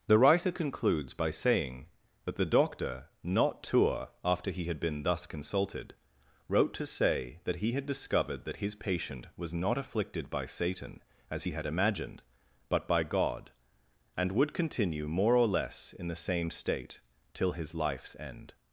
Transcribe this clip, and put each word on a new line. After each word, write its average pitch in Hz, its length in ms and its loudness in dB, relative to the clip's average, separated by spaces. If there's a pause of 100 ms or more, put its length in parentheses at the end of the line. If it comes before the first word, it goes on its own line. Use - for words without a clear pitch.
The 107 100 8
writer 160 340 6
concludes 107 600 0
by 80 160 0
saying, 71 580 0 (380)
that 90 100 -4
"the 95 100 2
doctor, 80 600 0 (180)
not 107 400 0
tour 69 460 2 (160)
after 90 240 0
he 90 160 -4
had 82 140 -2
been 76 240 -2
thus 85 240 0
consulted, 78 680 -4 (540)
wrote 120 280 2
to 147 120 -4
say, 78 560 0
that 87 140 -2
he 107 160 0
had 135 120 -2
discovered 76 600 0
that 78 120 -6
his 104 160 -2
patient 82 540 -4 (100)
was 85 160 -4
not 92 240 0
afflicted 104 540 -4
by 69 160 -4
Satan, 87 560 -4 (260)
as 80 140 -4
he 87 100 -2
had 76 160 -4
imagined, 85 560 -2 (460)
but 85 180 0
by 85 160 2
God, 78 480 -2 (680)
and 92 160 0
would 127 200 2
continue 85 560 0
more 98 260 2
or 120 140 4
less 80 440 -2
in 90 140 -8
the 85 100 -2
same 85 340 0
state - 500 -4 (320)
till 92 200 0
his 78 220 -6
life's 76 440 -4
end." 60 360 -12 (180)